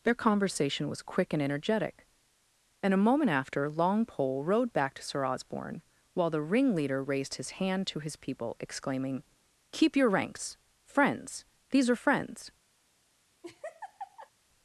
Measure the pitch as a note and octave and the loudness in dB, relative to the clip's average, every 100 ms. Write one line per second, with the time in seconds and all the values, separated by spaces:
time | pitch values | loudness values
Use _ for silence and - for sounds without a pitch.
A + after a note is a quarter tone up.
0 | A#3 A#3+ A3+ G#3 G3 - C#3+ - D3 - | 0 2 2 2 0 0 -2 -2 -6 -6
1 | - - F3+ D#3 C#3 C#3+ - A3 D#3 - | -4 -2 -2 -2 -2 -2 -2 -2 -2 -8
2 | _ _ _ _ _ _ _ _ G3 F#3+ | _ _ _ _ _ _ _ _ 2 4
3 | G#3+ C#4+ C4+ C#3 C#3 D3 D3 D#3 F3 G#3 | 6 4 4 2 0 -2 -2 2 2 2
4 | A3+ - C3+ C3+ D3+ G#3+ B3+ D#3 C#3 - | -2 0 0 0 0 2 2 0 0 -4
5 | - C#3+ C3 B2+ - - - - _ _ | -8 -4 -2 -4 -6 -10 -8 -10 _ _
6 | _ - E3+ D#3 D3+ A3+ C#4 F3 C#3 C3+ | _ -2 0 0 0 2 2 2 0 -2
7 | C3+ C#3 C3+ - C3 - F#3+ F#3+ F#3+ E3 | 0 -2 -2 -8 -10 -4 -2 0 -2 -6
8 | D3+ - - B2+ A#2 - - - - C3 | -10 -10 -10 -6 -8 -8 -10 -8 -4 -4
9 | C3+ C3 - _ _ _ _ - D#4 C#4 | -4 -6 -10 _ _ _ _ 2 2 4
10 | B3+ F#3 - - - - _ _ _ - | 4 4 0 -8 -12 -12 _ _ _ 2
11 | B3+ A#2 - - - _ _ C4+ B3 A#3+ | 4 2 -8 -16 -16 _ _ 2 4 2
12 | - G#3+ - - - _ _ _ _ _ | 2 2 0 -10 -16 _ _ _ _ _
13 | _ _ _ _ E4+ - D#5+ E5 F#5 _ | _ _ _ _ -20 -16 -18 -14 -18 _
14 | - - - _ _ _ | -16 -14 -20 _ _ _